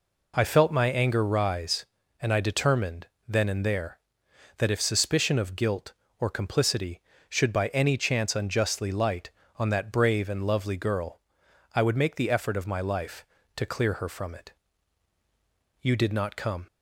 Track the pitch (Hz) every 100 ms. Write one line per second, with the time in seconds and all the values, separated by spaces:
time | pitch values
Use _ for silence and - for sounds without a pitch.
0 | _ _ _ - 110 156 160 147 120 127
1 | 127 113 104 107 101 90 82 - - _
2 | _ _ 117 107 104 - 143 131 95 85
3 | - _ - 110 104 98 104 98 82 -
4 | _ _ _ _ - - 110 104 - 110
5 | - 160 - 139 95 92 113 98 - _
6 | _ _ 113 - 98 - 135 117 90 85
7 | _ _ _ - 127 104 101 135 139 135
8 | - 123 110 107 101 110 110 - 101 98
9 | 113 90 - _ _ - 110 101 107 117
10 | 117 107 98 98 98 107 101 95 110 98
11 | 82 - _ _ _ _ _ - 113 120
12 | 156 - 113 120 - 101 95 92 95 98
13 | 82 - _ _ _ - 107 - 117 95
14 | 92 - 92 82 - _ _ _ _ _
15 | _ _ _ _ _ _ _ _ 127 120
16 | 117 104 104 - 117 90 87 _